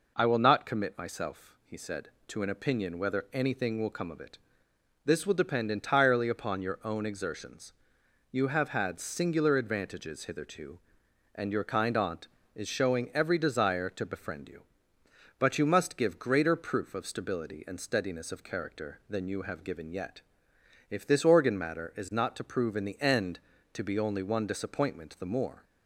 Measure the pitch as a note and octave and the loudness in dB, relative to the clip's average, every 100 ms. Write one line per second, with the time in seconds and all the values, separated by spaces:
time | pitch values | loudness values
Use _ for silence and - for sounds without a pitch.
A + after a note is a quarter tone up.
0 | _ - A#2 A#2 B2 C#3+ - A2+ G2+ - | _ 2 4 8 8 6 4 -4 -4 -6
1 | F2 - D#2+ - - _ _ F2 - D#2 | -12 -6 -6 -6 -20 _ _ -14 -8 -8
2 | - _ - A2 G2 G2 - B2 F#2 E2+ | -10 _ -10 -4 -4 -2 -2 -2 -2 -2
3 | G2 G2 - C3 C3 B2+ A#2+ A2 A2 - | -2 -2 -4 -2 -2 0 -2 -2 -4 -4
4 | F2+ D2+ C#2 - _ _ _ _ _ _ | -8 -8 -16 -20 _ _ _ _ _ _
5 | - D#3+ G3 F3+ F#3 C3 A2 G#2 - C#3 | 0 2 2 0 2 0 -2 -4 2 6
6 | C3+ A#2+ A#2 A2+ A2 F#2+ F#2+ - A2 G#2+ | 6 6 2 -2 -2 -2 -2 -4 -4 -2
7 | G#2+ G2 F#2 D2+ - - - _ _ _ | -4 -4 -6 -6 -12 -18 -20 _ _ _
8 | _ _ _ B2+ C3 D3+ C#3+ B2+ F#2+ E2+ | _ _ _ -2 0 0 0 -2 -2 -4
9 | - - F3 D#3+ D3+ C3+ A2 G#2+ F#2 G2 | -8 -2 0 2 2 2 0 -4 -4 -8
10 | D#2+ D2+ - D#2+ D2 - C#2+ - _ _ | -10 -10 -10 -10 -10 -12 -14 -14 _ _
11 | _ _ _ - G2+ G#2 G2 A2 A2+ A2+ | _ _ _ -6 -2 -2 0 2 2 2
12 | F#2 E2+ - _ _ - G2+ - C3 B2+ | 0 -4 -14 _ _ -10 -8 0 2 2
13 | A#2+ D3+ D#3 F3 D#3 A#2+ G2+ F2+ F#2 - | 0 -2 2 2 2 4 2 2 -2 -4
14 | F#2 F#2+ - D2+ C#2 - _ _ _ _ | -6 -6 -8 -10 -12 -18 _ _ _ _
15 | _ _ - _ C3 - D3 F3+ F3 - | _ _ -20 _ 2 4 6 4 4 -2
16 | A2+ F#2+ A#2+ C3+ D#3 E3 - A#2+ D#2+ F#2+ | -2 -2 2 4 4 2 0 -2 -2 -8
17 | - - F#2 F2+ D#2 D#2 - F2 - A2 | -6 -6 -4 -4 -4 -10 -10 -10 -2 -2
18 | F#2+ E2 E2 - - F#2 D2+ - D2 - | 0 -8 -8 -10 -6 -6 -6 -10 -12 -12
19 | _ G#2 F#2 G2 F#2 E2+ F2 E2 D#2+ F#2 | _ -6 -4 -4 -6 -8 -6 -8 -6 -8
20 | F2+ - _ _ _ _ _ - _ G#2 | -8 -12 _ _ _ _ _ -20 _ -8
21 | - C#3+ E3 E3+ C3 G2 E2 D#2+ E2+ - | 2 4 8 8 8 2 -4 -6 -8 -8
22 | F#2+ A2 A#2+ - - - A#2 G#2 G2+ F#2+ | -4 -2 -2 -4 -4 0 0 0 -4 0
23 | C#3+ B2+ F#2 E2 _ _ _ - G2+ G2+ | 2 2 0 -8 _ _ _ -8 -2 0
24 | G#2+ G2 F#2+ A2+ G#2 G2 - - C#3+ - | 0 -2 -2 -2 -2 -4 -4 -2 -2 -2
25 | D#2 - F2+ B2+ F#2 - _ _ | -16 -10 -4 -2 -2 -6 _ _